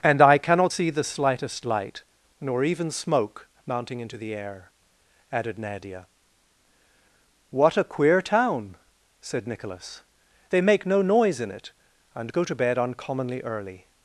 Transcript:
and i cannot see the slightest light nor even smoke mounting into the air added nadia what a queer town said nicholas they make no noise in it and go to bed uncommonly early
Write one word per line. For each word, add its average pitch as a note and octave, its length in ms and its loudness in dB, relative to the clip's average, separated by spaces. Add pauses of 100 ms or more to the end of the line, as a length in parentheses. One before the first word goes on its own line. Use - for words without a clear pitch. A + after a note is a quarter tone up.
and C#3+ 180 6
i C#3+ 180 10
cannot E3+ 340 2
see E3+ 200 -2
the D3 120 -2
slightest C3+ 640 -2
light G#2+ 380 -4 (360)
nor C3 240 -2
even E3 280 -2
smoke - 580 -2 (180)
mounting A#2+ 320 -6
into A#2 180 -12
the A2 160 -10
air G2+ 380 -10 (580)
added A2+ 300 -6
nadia G2 480 -10 (1400)
what C#3+ 260 4
a F#3+ 60 2
queer E3+ 380 4
town F3 560 -2 (440)
said A#2 240 -8
nicholas G2+ 560 -12 (500)
they F#3 100 2
make G3 240 2
no F#3+ 160 2
noise G3 400 2
in G#2+ 100 -4
it - 220 -14 (420)
and A#2 160 -8
go F3 140 0
to E3+ 120 -4
bed B2 220 0
uncommonly B2+ 640 -4
early G2 460 -10 (200)